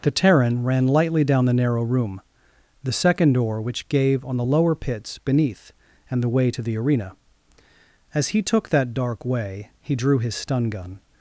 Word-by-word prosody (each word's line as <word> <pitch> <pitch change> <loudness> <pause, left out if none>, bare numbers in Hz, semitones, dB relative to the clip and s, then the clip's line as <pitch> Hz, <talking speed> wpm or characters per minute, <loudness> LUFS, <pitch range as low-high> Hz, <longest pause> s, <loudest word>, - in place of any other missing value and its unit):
The 145 - +1
Terran 125 -11 +4
ran 130 +1 +2
lightly 155 +3 +3
down 135 -3 +3
the 125 - +2
narrow 120 -1 +1
room 115 -5 -2 0.6
the 130 - -3
second 175 - +4
door, 110 -3 -1
which 120 +2 -6
gave 135 -2 +1
on 130 -1 -4
the 120 - -2
lower 160 +6 +2
pits 120 -7 -8
beneath 140 -5 -1 0.4
and 125 -1 -2
the 120 - 0
way 125 0 +2
to 120 +1 -4
the 115 -1 -4
arena. 115 -6 -1 1.0
As 150 -4 0
he 215 0 0
took 225 -1 0
that 135 -7 +1
dark 120 -4 -4
way, 105 -5 -5
he 145 - -3
drew 135 +2 +2
his 115 -2 -3
stun 125 -4 -2
gun. 95 -2 -10
125 Hz, 185 wpm, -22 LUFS, 115-140 Hz, 1.0 s, Terran